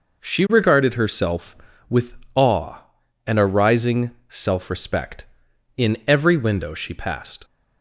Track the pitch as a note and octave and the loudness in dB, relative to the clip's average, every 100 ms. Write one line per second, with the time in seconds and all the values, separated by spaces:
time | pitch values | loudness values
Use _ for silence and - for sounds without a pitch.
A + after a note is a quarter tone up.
0 | _ _ - - F#3+ A3+ F#3 C#3+ C3+ A#2+ | _ _ -6 -2 4 4 4 4 2 0
1 | G#2+ - F2 E2+ - - - _ _ A#2+ | -2 0 -2 -2 -8 -20 -20 _ _ 0
2 | A#2+ - - C3+ C3+ F#2 D2+ - _ _ | 0 -14 -6 0 2 2 -4 -16 _ _
3 | _ _ - G#2+ G2+ G2+ G#2 A#2+ A#2+ A#2+ | _ _ -2 2 2 4 4 2 2 -2
4 | A#2+ - _ - - F#2 - - - F2 | -4 -8 _ -6 -2 -2 -4 -6 -2 -4
5 | C2+ - - _ _ _ _ - A#2 A2 | -6 -16 -20 _ _ _ _ -2 -2 0
6 | - D3 E3 E3+ A2+ G2+ D#2+ D#2 - F2 | 2 2 4 2 0 -2 -4 -10 -10 -8
7 | - C2+ - - - _ _ _ | -8 -8 -10 -18 -20 _ _ _